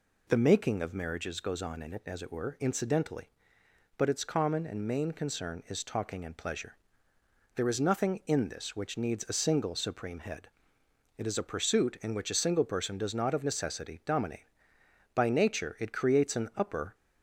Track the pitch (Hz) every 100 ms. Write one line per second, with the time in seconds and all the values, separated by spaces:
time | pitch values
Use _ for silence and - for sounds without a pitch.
0 | _ _ _ 117 127 208 - 101 85 95
1 | 85 85 92 85 101 90 92 80 78 98
2 | - 90 87 82 107 143 131 - 120 151
3 | 156 - - _ _ _ _ _ _ -
4 | 139 135 - 165 151 156 165 104 107 131
5 | 156 160 147 - 87 85 - 98 - 113
6 | 104 92 85 82 87 78 - - _ _
7 | _ _ _ _ _ - 123 117 151 190
8 | 196 185 - 147 101 - - - 98 -
9 | 117 113 - - - 151 95 85 107 -
10 | 92 85 98 85 - _ _ _ _ _
11 | _ - 110 107 - - - 220 127 -
12 | 110 107 - - 170 170 131 95 - 98
13 | 107 113 120 147 139 - 85 - 82 80
14 | - 156 92 - _ _ _ _ _ _
15 | _ - 120 127 214 - 76 - 107 -
16 | 131 139 139 123 110 - - 80 80 -
17 | _ _